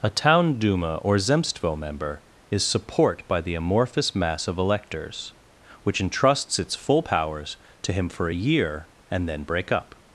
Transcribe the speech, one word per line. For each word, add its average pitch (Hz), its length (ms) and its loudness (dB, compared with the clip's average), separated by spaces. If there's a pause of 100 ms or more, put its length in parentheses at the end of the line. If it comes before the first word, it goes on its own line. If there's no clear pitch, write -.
A 107 60 2
town 160 480 4
duma 92 460 2
or 101 140 4
zemstvo 101 600 0
member 73 460 -8 (260)
is 101 160 0
support - 640 0
by 90 120 0
the 85 160 -4
amorphous 107 600 0
mass 82 320 -2
of 90 100 -4
electors, 92 760 -4 (500)
which - 160 0
entrusts 131 580 2
its 92 160 -4
full 151 280 2
powers 78 580 -2 (240)
to - 100 -4
him 90 160 0
for 85 220 -2
a 85 60 -2
year 90 540 0 (220)
and 90 180 -2
then 76 160 -6
break 87 280 -2
up. - 240 -4 (180)